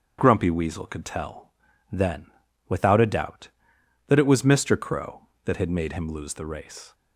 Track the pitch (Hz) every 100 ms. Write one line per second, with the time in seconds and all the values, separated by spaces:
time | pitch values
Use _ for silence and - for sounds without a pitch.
0 | _ - 135 110 92 82 82 - - 82
1 | - 85 76 - _ _ _ _ _ 92
2 | 95 - - _ _ _ _ 90 98 104
3 | 113 87 76 _ - _ _ _ _ _
4 | _ 147 139 131 135 139 - 104 - 73
5 | - - _ _ - 87 87 87 80 82
6 | 80 78 73 - 78 78 - - - _
7 | _